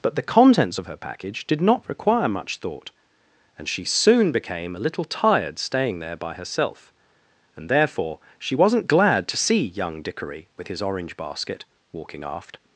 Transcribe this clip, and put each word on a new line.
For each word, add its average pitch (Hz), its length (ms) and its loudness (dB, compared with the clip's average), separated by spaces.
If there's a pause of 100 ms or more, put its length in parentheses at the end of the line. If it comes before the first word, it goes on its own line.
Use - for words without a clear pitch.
But 117 140 -2
the - 60 -2
contents 220 580 6
of 90 80 -6
her 80 100 -10
package - 500 -10
did 151 160 0
not 226 260 2
require 208 420 0
much 92 280 -6
thought, - 340 -10 (680)
and 76 100 -12
she - 160 -6
soon 214 480 4
became 90 440 -4
a 87 40 -10
little 160 260 -4
tired 98 520 0
staying 127 420 -2
there 82 180 -8
by 82 180 -8
herself, - 560 -6 (640)
and 82 140 -12
therefore 98 500 0 (180)
she - 180 -6
wasn't 208 320 4
glad 151 420 4
to - 80 -6
see 226 220 2 (160)
young 85 260 -4
Dickory, 80 460 -10 (100)
with 90 100 -12
his 92 140 -8
orange 95 360 -6
basket, 78 480 -8 (260)
walking 78 320 -12
aft. 73 360 -10 (160)